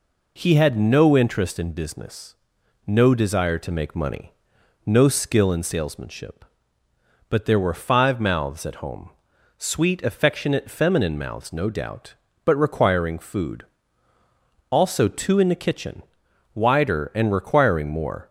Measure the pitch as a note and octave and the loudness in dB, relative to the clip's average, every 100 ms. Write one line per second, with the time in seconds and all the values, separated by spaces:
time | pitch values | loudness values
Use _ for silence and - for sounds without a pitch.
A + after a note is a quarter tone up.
0 | _ _ _ - F3 D3+ D#3 A2+ G#2+ C3+ | _ _ _ -4 2 4 4 2 2 6
1 | D#3 C#3+ A#2 - F2 - E2+ E2 D#2+ - | 6 6 2 0 -4 -4 -8 -6 -8 -10
2 | - - - _ _ _ _ _ - G#2+ | -16 -18 -20 _ _ _ _ _ -2 4
3 | B2+ A#2+ G#2 G2 F2 E2 - E2 D2 E2+ | 4 4 0 0 0 -2 -4 -4 -4 -4
4 | C#2+ G#1+ - _ _ _ _ _ - A2 | -6 -6 -14 _ _ _ _ _ 2 4
5 | C#3 - - A2+ F#2+ E2+ E2+ F2 D2+ - | 4 2 0 2 2 0 -4 -6 -6 -10
6 | - - - - - _ _ _ _ _ | -16 -14 -16 -18 -20 _ _ _ _ _
7 | _ _ _ A2+ - G#2+ F2+ E2 - B2 | _ _ _ -4 2 2 2 -4 0 2
8 | C3 A#2+ G#2 E2+ C#2+ C#2+ - C2 C#2 G#1+ | 2 0 0 0 -4 -8 -12 -10 -12 -12
9 | F2+ _ _ _ _ _ - - F3 F3+ | -18 _ _ _ _ _ -8 -2 -2 -2
10 | - - D3+ - D3 C#3 - - D#3+ F3+ | -6 0 -2 0 -2 -2 -4 -2 0 2
11 | F2+ D2+ C2 A1+ - D#2+ G#2 G2+ A1+ G#1+ | 0 -4 -8 -10 -10 -6 -6 -6 -10 -12
12 | - _ _ _ - C#3+ D3 - A2 F2+ | -18 _ _ _ -2 0 0 2 2 2
13 | E2 D#2+ - G#2+ D2+ A1+ - _ _ _ | -2 -8 -8 -6 -6 -8 -18 _ _ _
14 | _ _ _ _ _ _ _ C3+ F#3 - | _ _ _ _ _ _ _ -2 0 0
15 | G#2 - - G3 F#3 F3 - D#3 - - | 0 0 0 2 2 0 -4 -6 -10 -14
16 | _ _ _ _ _ G#2+ A2+ C#3 D3+ D#2 | _ _ _ _ _ -2 2 2 0 -2
17 | C#2+ G#2+ A2+ G2 - D3 B2+ E2 D2 D#2 | -4 -2 0 0 2 2 4 2 -2 -4
18 | D2 G1+ - | -6 -8 -12